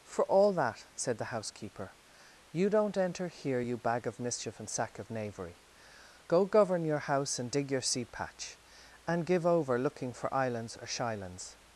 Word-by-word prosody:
"For - - 0
all 200 +1 +7
that," 160 -6 -1
said - - -1
the - - -5
housekeeper, - - -8 0.6
"you 185 +6 +2
don't 210 -2 +3
enter 185 -1 0
here, 135 -6 -2
you 120 0 -2
bag 115 +2 -1
of 120 - -6
mischief 120 -2 -4
and 110 -2 -11
sack 115 +1 -3
of 110 +1 -12
knavery; 100 -6 -8 0.6
go 175 +3 +6
govern 185 -4 +5
your 150 -1 +1
house 140 -2 0
and 120 -1 -5
dig 140 -1 -1
your 135 -2 +1
seed 120 0 +1
patch, - - -9 0.5
and 170 0 0
give 180 0 +2
over 165 -8 +4
looking 130 -1 -3
for - - -5
islands 120 -4 -1
or 120 - -13
shylands." 100 -8 -5
135 Hz, 180 wpm, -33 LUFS, 120-170 Hz, 0.6 s, all